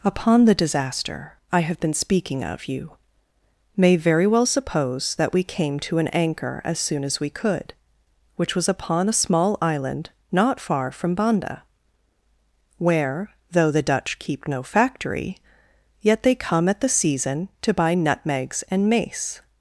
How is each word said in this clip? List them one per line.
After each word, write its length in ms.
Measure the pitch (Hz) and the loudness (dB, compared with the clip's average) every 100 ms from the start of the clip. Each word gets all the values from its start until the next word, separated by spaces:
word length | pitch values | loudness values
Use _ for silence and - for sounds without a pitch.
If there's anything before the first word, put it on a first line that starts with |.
Upon 420 | 202 - 226 233 | -2 0 4 6
the 100 | 233 | 6
disaster 760 | 190 165 147 131 - - - 147 _ _ | 6 2 -2 -4 -6 -8 -10 -14 _ _
I 60 | 175 | 0
have 200 | 165 170 | 0 -2
been 140 | 160 | -2
speaking 500 | 156 - 185 - 135 | -2 0 0 0 -6
of 220 | 85 - | -6 -8
you 280 | - 131 160 - _ _ _ _ _ _ _ - | -8 -8 -10 -18 _ _ _ _ _ _ _ 4
may 180 | 180 | 4
very 300 | 180 170 160 | 6 4 4
well 220 | 196 233 240 | 4 4 2
suppose 680 | 277 - 156 131 127 - - | 0 -2 -2 -2 -4 -6 -2
that 160 | 135 | 0
we 100 | 185 | 0
came 340 | 180 - 151 143 | -2 -2 -2 -2
to 180 | - 165 | -2 -2
an 100 | 160 | 0
anchor 520 | 170 165 156 127 127 | 0 0 -2 -6 -6
as 160 | - 165 | -6 -6
soon 240 | - 147 | -4 -4
as 160 | 139 - | -4 -4
we 100 | 147 | -6
could, 440 | - 220 170 - - _ _ _ _ _ - | -2 -2 -2 -6 -20 _ _ _ _ _ -4
which 180 | 170 | -2
was 140 | 185 170 | -2 -2
upon 400 | 180 - 165 196 | -4 -2 0 0
a 140 | 226 | -2
small 340 | - 170 185 214 | 2 2 2 0
island 480 | 165 151 135 135 160 _ _ | -2 -2 -4 -6 -10 _ _
not 300 | 180 240 - | 0 0 -2
far 300 | - 143 131 | -2 -2 -2
from 240 | - 175 | -4 -2
Banda, 480 | 180 220 214 - - _ _ _ _ _ _ _ _ _ _ _ _ | 0 0 0 -2 -10 _ _ _ _ _ _ _ _ _ _ _ _
where, 540 | 175 165 139 143 208 _ _ | 0 2 0 -4 -10 _ _
though 200 | 175 160 | 2 4
the 100 | 151 | 2
Dutch 380 | 147 135 - - | 2 0 -2 -8
keep 280 | - 139 - | -6 -6 -4
no 140 | 135 | -6
factory, 760 | 127 202 254 - - - - 190 _ _ _ _ _ _ | 0 2 2 -2 -8 -6 -6 -10 _ _ _ _ _ _
yet 180 | 208 220 | 0 2
they 140 | 254 | 2
come 340 | 254 - 165 175 | 0 0 2 2
at 120 | 202 | 0
the 80 | 262 | 0
season 600 | - 160 135 135 143 190 _ | 0 0 -2 -2 -4 -6 _
to 100 | - | -2
buy 220 | 185 165 | 2 2
nutmegs 680 | 175 156 - 156 135 131 - - | 2 2 0 -2 -4 -4 -10 -4
and 180 | 190 202 | 0 2
mace. 540 | 233 - - - - _ _ | 2 -2 -8 -10 -12 _ _